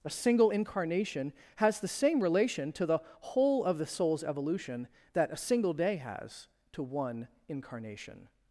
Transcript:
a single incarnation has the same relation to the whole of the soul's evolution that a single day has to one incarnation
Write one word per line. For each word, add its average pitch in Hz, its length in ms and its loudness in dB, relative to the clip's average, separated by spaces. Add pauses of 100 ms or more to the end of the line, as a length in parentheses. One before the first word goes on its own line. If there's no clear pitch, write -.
a 151 60 -6
single 233 400 4
incarnation 180 840 -2 (240)
has 214 220 4
the 190 80 -4
same 247 340 2
relation 175 520 2
to 180 120 -2
the 160 140 2 (200)
whole 269 440 2
of 180 140 2
the 156 80 -2
soul's 160 380 0
evolution 143 640 -4 (260)
that 165 180 2
a 160 40 -8
single 220 380 0
day 175 220 0
has 113 520 -10 (240)
to 151 100 -8
one 123 460 -6 (200)
incarnation 110 800 -10 (220)